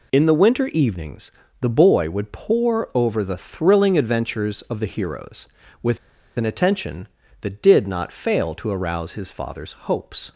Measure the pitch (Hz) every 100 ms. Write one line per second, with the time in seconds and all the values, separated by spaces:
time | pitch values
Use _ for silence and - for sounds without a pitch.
0 | _ 139 160 156 202 254 262 160 131 87
1 | 78 - - _ _ _ 123 117 190 117
2 | 80 95 104 - - 233 240 226 - 127
3 | 120 107 95 90 - - 165 202 196 175
4 | 117 117 117 113 104 101 - 110 104 -
5 | 90 67 - - - _ - _ 120 117
6 | _ _ _ - 113 - 180 202 - 78
7 | 107 _ _ - 104 98 190 175 98 92
8 | - - 226 190 85 78 110 98 87 85
9 | 82 - 98 - 69 - 78 - - 156
10 | - - -